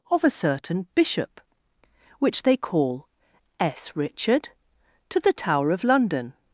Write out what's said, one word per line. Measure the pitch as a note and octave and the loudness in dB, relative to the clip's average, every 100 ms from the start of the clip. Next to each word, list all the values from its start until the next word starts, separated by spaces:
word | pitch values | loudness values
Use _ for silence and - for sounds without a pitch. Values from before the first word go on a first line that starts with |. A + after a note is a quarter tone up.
| _ | _
of | E4+ | 0
a | D#4 | 2
certain | - D#3+ C#3 - F3 F3+ | 0 -2 -2 -4 -6 -2
Bishop... | - E4 - - - _ _ _ _ _ _ _ _ | 0 2 0 -6 -12 _ _ _ _ _ _ _ _
which | C4+ - | 0 2
they | C4 C4 | 2 2
call | - E3 C3+ B2+ - _ _ _ _ _ | 2 0 0 -2 -12 _ _ _ _ _
S. | E3+ - - D#3+ | -4 -4 -10 -6
Richard," | D3 - - C4+ - _ _ _ _ _ _ | -6 -4 0 0 -2 _ _ _ _ _ _
to | F#4 | 0
the | G4 | 0
Tower | - G3 D3 C#3+ | 0 0 0 0
of | F3+ | 0
London. | A#3+ C4+ A3+ C#3+ A#2+ - _ | 2 2 2 -2 -6 -16 _